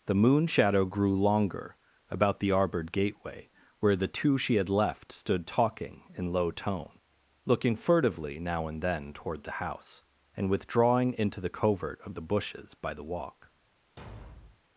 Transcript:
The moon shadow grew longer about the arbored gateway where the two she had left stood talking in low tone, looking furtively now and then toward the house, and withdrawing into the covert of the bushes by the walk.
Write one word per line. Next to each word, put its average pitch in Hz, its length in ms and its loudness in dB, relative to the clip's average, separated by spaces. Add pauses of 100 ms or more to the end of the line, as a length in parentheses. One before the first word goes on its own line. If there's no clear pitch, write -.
The 101 100 0
moon 135 320 6
shadow 98 380 4
grew 98 300 2
longer 101 640 0 (320)
about 98 300 2
the 98 120 2
arbored 90 400 0
gateway - 580 -4 (300)
where 101 160 4
the 92 120 0
two 139 300 0
she 123 180 0
had 95 140 0
left 98 420 0
stood 92 360 -4
talking - 680 -2
in 87 160 -4
low 87 200 0
tone, - 480 -6 (460)
looking 120 300 2
furtively 82 640 0
now 82 280 -2
and 78 140 -6
then 78 320 -2
toward 78 300 -8
the 80 80 -10
house, - 520 -10 (320)
and 98 140 -2
withdrawing 120 640 2
into 104 260 -2
the 87 100 -4
covert 92 540 0
of 98 120 -10
the 85 60 -8
bushes - 520 -4
by 78 200 -6
the 76 100 -12
walk. 82 420 -10 (1300)